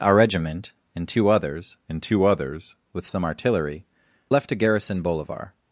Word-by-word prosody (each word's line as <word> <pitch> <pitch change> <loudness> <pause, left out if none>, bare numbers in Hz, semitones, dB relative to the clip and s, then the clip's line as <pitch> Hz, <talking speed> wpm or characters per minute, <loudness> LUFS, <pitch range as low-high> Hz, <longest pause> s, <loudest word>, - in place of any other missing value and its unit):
Our 100 0 +6
regiment 95 -4 +2 0.2
and 85 0 -6
two 110 -3 +3
others 85 -6 0
and 80 0 -7
two 105 -4 +2
others, 80 -6 -1 0.2
with - - -8
some - - -2
artillery, 75 0 -2 0.4
left 140 +1 +2
to - - -2
garrison 105 -4 +1
Bolivar. 80 -4 -5
95 Hz, 160 wpm, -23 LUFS, 80-105 Hz, 0.4 s, Our